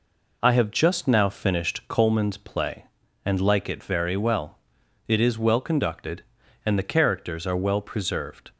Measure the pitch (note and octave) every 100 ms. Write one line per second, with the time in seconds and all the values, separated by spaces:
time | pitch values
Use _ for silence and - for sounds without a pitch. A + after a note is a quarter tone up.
0 | _ _ _ _ B2 B2 G#2+ - E3 F#3+
1 | - A2+ G2+ - G2 F2 E2+ - _ -
2 | A2+ A2 G#2 - - - D2 - - _
3 | _ _ - F#2+ F#2+ G#2 - D2+ - F2
4 | E2+ F#2+ A2+ G#2+ D2+ _ _ _ _ _
5 | - G#2+ A#2+ A2 A2+ A#2 B2+ D#3 F#2 D#2+
6 | D2+ E2+ _ _ _ _ A2 G2+ - D#3+
7 | C#3 F#2 - E2 F#2 F2+ G2 G2+ - A2
8 | F#2+ E2+ C#2+ - -